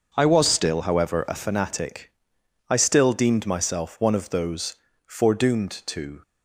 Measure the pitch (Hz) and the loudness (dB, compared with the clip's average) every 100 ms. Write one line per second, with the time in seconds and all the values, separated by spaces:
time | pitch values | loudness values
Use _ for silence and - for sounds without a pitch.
0 | _ - 147 165 151 - 82 80 90 87 | _ 0 4 4 2 2 0 0 0 0
1 | 85 85 - 90 - 101 95 - 73 - | 0 -2 -4 -6 -4 -4 -4 -6 -10 -10
2 | - _ _ _ _ _ _ 123 - 151 | -20 _ _ _ _ _ _ 0 4 4
3 | 131 117 120 113 104 90 - 87 82 - | 4 4 2 2 -2 -4 -4 -4 -6 -2
4 | 110 107 90 90 85 82 - - _ _ | 0 0 -2 -4 -4 -6 -10 -12 _ _
5 | _ - 113 107 127 117 98 - - 87 | _ 2 2 4 2 0 -4 -8 -12 -10
6 | 71 73 _ _ | -10 -14 _ _